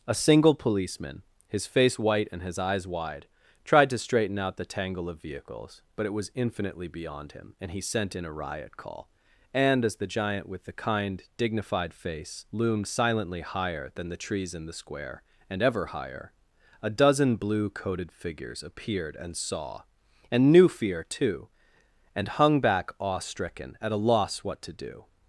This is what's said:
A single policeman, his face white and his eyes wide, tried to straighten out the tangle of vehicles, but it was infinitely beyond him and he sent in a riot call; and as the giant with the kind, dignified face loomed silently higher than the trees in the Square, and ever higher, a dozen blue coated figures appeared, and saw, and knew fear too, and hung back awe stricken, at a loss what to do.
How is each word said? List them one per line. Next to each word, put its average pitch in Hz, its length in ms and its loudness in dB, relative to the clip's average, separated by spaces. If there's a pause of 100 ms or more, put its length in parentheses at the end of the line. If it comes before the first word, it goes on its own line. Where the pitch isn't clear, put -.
A 113 80 0
single 151 400 8
policeman, 90 640 -4 (260)
his - 200 -4
face 127 320 4
white 107 320 2
and 87 100 -10
his 90 160 -8
eyes 95 300 -2
wide, 80 400 -8 (360)
tried 143 280 6
to 120 80 -2
straighten 104 400 0
out 95 180 -4
the 90 80 -8
tangle 92 420 -6
of 82 140 -10
vehicles, 69 640 -14 (120)
but 107 120 -2
it 101 60 -4
was 104 200 -6
infinitely 101 540 -4
beyond 78 460 -12
him - 280 -18
and 90 120 -8
he 95 100 -6
sent 104 340 -4
in 90 80 -6
a 80 80 -8
riot 76 460 -10
call; - 320 -14 (440)
and 135 300 4
as 110 140 0
the 101 100 -4
giant 101 400 -2
with 92 160 -10
the - 80 -12
kind, 101 520 -2 (120)
dignified 104 580 -2
face - 600 -8
loomed 107 340 0
silently 107 540 0
higher 87 540 -6
than 87 120 -8
the 85 80 -6
trees 95 380 -4
in 80 140 -10
the 82 60 -12
Square, - 480 -12 (280)
and 95 120 -4
ever 110 260 2
higher, 65 440 -10 (500)
a 110 80 -2
dozen 135 460 6
blue 104 340 0
coated 90 400 -6
figures 71 540 -10
appeared, 85 540 -6
and 82 180 -10
saw, 65 460 -6 (500)
and 127 180 6
knew 175 200 10
fear 90 340 -4
too, - 460 -2 (680)
and 104 240 -4
hung 147 220 6
back 98 280 2 (100)
awe 95 200 -2
stricken, - 640 -8
at 107 100 -4
a 107 140 0
loss 110 400 2
what 92 160 -6
to - 100 -12
do. - 320 -12 (240)